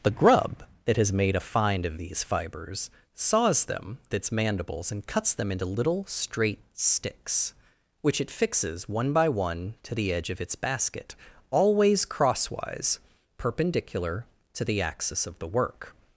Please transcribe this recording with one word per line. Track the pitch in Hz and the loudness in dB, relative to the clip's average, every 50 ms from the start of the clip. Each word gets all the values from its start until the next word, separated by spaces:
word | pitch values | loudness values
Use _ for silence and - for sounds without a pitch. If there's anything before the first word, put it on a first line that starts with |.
| - | 2
The | 107 | 0
grub | - - 151 214 262 - - - - - - - - _ _ | 2 6 6 8 8 6 4 -2 -8 -12 -16 -20 -20 _ _
that | - 110 | 0 2
has | 120 107 101 95 | 2 2 2 2
made | 98 98 98 95 | 2 2 2 2
a | 90 | -2
find | - - - 117 107 104 101 95 85 | -4 -2 -2 0 0 2 0 0 -2
of | 85 78 80 | -4 -6 -8
these | 85 87 87 - - | -10 -6 -4 -6 -2
fibers | - 101 85 85 82 - 78 85 85 95 - - - _ _ _ _ _ | -2 -2 -4 -4 -6 -10 -12 -12 -8 -6 -6 -6 -6 _ _ _ _ _
saws | - - - - 220 240 220 165 - - | 0 2 4 4 4 4 4 4 4 2
them | - - - - 92 120 - _ _ - | 2 -2 -6 -6 -10 -12 -14 _ _ -4
its | 101 - - 113 | -2 -2 -2 -2
mandibles | 110 110 110 104 90 85 - - 78 95 - | 0 0 0 0 -2 -4 -6 -8 -6 -4 -4
and | 107 101 - | -6 -6 -8
cuts | - - - 220 - - | -4 -4 0 0 0 0
them | - 107 101 | 0 -2 -4
into | 95 92 95 | -2 -4 -4
little | 92 98 107 120 156 175 196 196 | -2 -2 0 0 0 0 -2 -4
straight | - - - - - - 113 110 107 98 - - _ _ | -4 -4 -4 -4 -4 -2 0 0 0 0 -4 -14 _ _
sticks, | - - - - - - 98 - _ _ - - - - - - _ _ _ _ _ _ _ _ _ | -2 0 0 0 0 -2 -6 -10 _ _ -2 0 0 0 -2 -6 _ _ _ _ _ _ _ _ _
which | - 151 - - | 0 0 2 2
it | 135 - | -4 -4
fixes | - - 226 220 - - - 82 80 87 - - | 0 -2 -2 2 2 0 0 0 -4 -6 -8 -4
one | 101 110 123 139 147 | -2 0 0 2 2
by | 160 160 160 | 4 4 4
one | 123 101 92 87 85 85 87 101 113 _ - | 2 2 0 -2 -2 -4 -6 -8 -10 _ -10
to | - 110 | -6 -2
the | 113 104 92 | -2 0 0
edge | 85 85 85 - | 0 -2 -2 -4
of | 90 - | -6 -6
its | 87 - - | -4 -6 -4
basket, | - - 127 135 123 - - - - - - - - - - - - _ _ | -4 -4 -4 -2 -2 -4 -4 -4 -8 -12 -12 -18 -20 -20 -20 -20 -20 _ _
always | 127 147 190 208 208 208 208 202 208 190 - | 2 4 4 6 6 6 6 6 6 4 2
crosswise, | - - - 147 127 117 - - - - - - - - - - - - - _ _ _ _ _ _ _ | -2 2 2 2 4 4 2 -2 -4 -4 -8 -8 -8 -8 -2 -2 -2 -2 -2 _ _ _ _ _ _ _
perpendicular | - - 123 113 - 156 180 170 120 - - - 98 87 85 85 110 120 _ _ _ _ _ _ | -4 -4 -4 0 0 -2 0 0 -2 -4 -2 -4 -2 -2 -2 -2 -4 -8 _ _ _ _ _ _
to | - 117 | -4 -2
the | 110 107 101 | 0 0 0
axis | 90 80 - - - - - - - | 0 -2 -4 -4 -6 -4 -2 -2 -4
of | - 80 - | -4 -6 -8
the | 82 | -8
work. | 82 95 123 120 - - - - - - _ _ _ _ | -2 0 0 0 0 -4 -14 -18 -18 -18 _ _ _ _